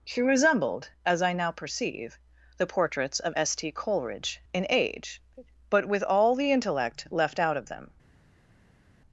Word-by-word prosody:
She 245 - -3
resembled, 290 - +3 0.2
as 180 0 +3
I 180 0 +3
now 175 -1 -1
perceive, - - -6 0.4
the - - +1
portraits 135 0 -1
of 170 -3 -4
S 155 -2 +1
T 155 -2 -5
Coleridge - - -4
in 185 +1 -1
age, 455 -3 0 0.5
but 205 -1 +4
with 205 -1 0
all 215 +6 +4
the 280 +1 +1
intellect 190 - -1
left 160 0 0
out 160 -4 +2
of 125 - -7
them. - - -14
185 Hz, 150 wpm, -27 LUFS, 160-250 Hz, 0.5 s, but